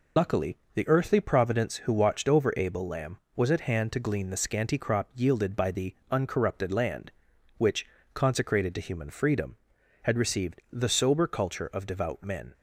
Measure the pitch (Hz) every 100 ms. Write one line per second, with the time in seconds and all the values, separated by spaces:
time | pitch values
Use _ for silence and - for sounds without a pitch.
0 | _ 156 175 104 78 - _ - - 160
1 | - 208 - 139 117 113 113 - - 107
2 | 104 - - 151 135 - 92 92 92 82
3 | 78 95 _ - 123 165 - 113 110 123
4 | 120 104 95 98 - 104 110 143 - 104
5 | - 123 127 123 98 101 95 95 92 _
6 | _ 131 135 135 110 - 92 98 120 67
7 | - _ _ _ _ _ 110 - - _
8 | _ - 135 127 120 104 92 87 - 87
9 | 73 - 151 131 67 - _ _ _ _
10 | - 117 113 107 90 - _ 120 120 -
11 | 131 147 170 - 92 - - 95 98 95
12 | 82 67 98 90 60 -